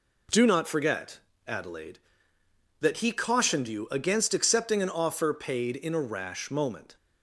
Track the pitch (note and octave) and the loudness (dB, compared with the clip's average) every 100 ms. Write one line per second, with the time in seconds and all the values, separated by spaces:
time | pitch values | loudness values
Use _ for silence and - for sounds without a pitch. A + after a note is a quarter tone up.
0 | _ _ - G3+ A#3+ F3 D3 D#3 D3+ G2+ | _ _ 0 6 6 6 2 0 0 0
1 | - - _ _ - G#2+ F2 E2 D#2+ - | -6 -20 _ _ -8 -6 -6 -10 -12 -16
2 | _ _ _ _ _ _ _ _ D3+ - | _ _ _ _ _ _ _ _ 0 2
3 | A#3 - - B3 - D#3 A#2 G#2+ - C3+ | -2 -2 0 2 2 0 -2 -6 -4 -2
4 | E3+ A3 - F#3 - A3+ A3+ G#3+ F#3 E3 | 0 0 0 2 2 2 2 -2 0 0
5 | E3 - D#3+ D3+ - B2+ A#2+ B2+ E3 E3 | -2 2 -2 -2 -4 -2 -2 -4 -2 -2
6 | B2+ G2+ F#2 F2+ - C#3+ C#3 F2 - - | -2 -6 -6 -8 -6 -2 -2 -4 -16 -20
7 | _ _ | _ _